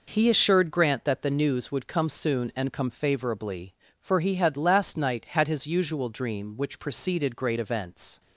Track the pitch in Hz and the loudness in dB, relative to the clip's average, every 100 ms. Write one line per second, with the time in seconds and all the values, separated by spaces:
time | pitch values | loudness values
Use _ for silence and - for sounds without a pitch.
0 | - 208 233 220 - 190 170 175 160 131 | -2 2 4 4 4 4 4 2 2 2
1 | - 135 143 143 151 127 - 139 - 175 | 0 0 0 2 2 0 -2 -6 -2 -2
2 | 160 - 160 131 123 - 135 - 127 - | -2 -2 -2 0 -2 -2 -4 -2 -6 -2
3 | 147 139 123 107 104 92 95 _ _ _ | -2 -2 -2 -4 -4 -6 -10 _ _ _
4 | - 185 180 185 170 139 165 196 190 - | -2 0 2 2 0 2 4 4 2 -2
5 | 139 120 - 165 151 151 147 175 156 151 | -2 -2 -2 0 2 0 0 0 0 -2
6 | 123 110 123 104 104 110 139 - 147 - | -4 -2 -4 -4 -6 -4 -6 -4 -8 -6
7 | - 175 143 120 127 117 107 113 90 - | -4 0 -2 -2 -2 -2 0 -2 -4 -12
8 | - - _ | -18 -18 _